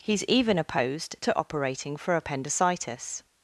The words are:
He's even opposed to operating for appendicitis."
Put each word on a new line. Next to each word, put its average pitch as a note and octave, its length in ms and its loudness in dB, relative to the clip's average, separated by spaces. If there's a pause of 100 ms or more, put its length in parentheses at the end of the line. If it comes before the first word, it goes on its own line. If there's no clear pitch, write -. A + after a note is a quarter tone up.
He's G#3 240 0
even A3+ 320 4
opposed C#3+ 640 -2
to - 140 2
operating C#3+ 600 -2
for F3 180 0
appendicitis." D3 1080 -2 (200)